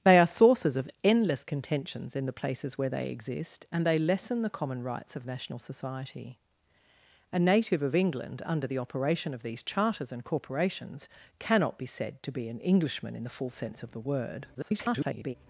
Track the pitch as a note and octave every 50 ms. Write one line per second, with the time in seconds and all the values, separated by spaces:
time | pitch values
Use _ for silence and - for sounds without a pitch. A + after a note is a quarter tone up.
0 | _ F#3+ F#3 F3+ F3 E3 - - A3+ A#3 B3+ - - D#3 A#2+ C3 C3 - - _
1 | - G3 A3+ A#3 A3+ F3 C#3 B2+ - - D3 C#3+ - - D#3 C#3+ C3+ - - B2+
2 | C3 C3 - C#3 C3+ C3 B2+ - - C3+ C3 - - C3+ - - C3+ C3 C3 C3+
3 | C3 C3 B2 A#2+ G#2+ C3 B2+ D3 D#3+ - - - - _ - E3+ E3 E3 D#3+ D#3
4 | D#3 D#3 F#3 F#3+ - - B3 A#3 A3+ G#3 - - D3+ C3+ C3 B2 A#2+ B2+ A#2+ -
5 | - - - C3+ A#2+ B2+ B2+ B2+ - - C3 A#2+ - - C3 - - C3 C3 C3
6 | C3+ - - C3 A2 A#2+ B2+ _ _ _ _ _ _ _ _ _ _ _ _ _
7 | _ _ _ _ _ _ - F3+ F3 F3+ F#3+ A3+ A3+ - F#3 D3 C#3+ C3+ C3 F3+
8 | F#3 F#3 C#3 B2 - - - B2+ - - E3 D3+ C3 B2 C3 C3 B2 - - C3
9 | C3 D3 E3+ - - D#3 C3+ A#2 A2 A#2 A2+ - - - - G3 G#3 A3+ G3+ -
10 | C#3 A#2 B2+ A#2+ A#2+ - E3 C#3+ - - C3 C#3+ F3 F#3+ - - B2 - - -
11 | - - - - - - _ _ - - A3+ G#3 D#3+ A#2+ - - C3 B2 - -
12 | A#2 G#2+ B2 - - - B2 C3+ A#2 A2+ A#2 A#2+ - F3 F#3+ F#3+ D#3+ C3 - -
13 | - A#2 A#2 A#2 A2+ - - - C3+ B2+ - - B2+ G#2+ - - - A2 - A#2
14 | A2 C3+ C#3+ C3+ A2+ - D#2+ B2 C#3+ - - B2+ - - A3 - - A#3+ A#3+ A3+
15 | - C#3 B2 A2 - C#3+ B2 - -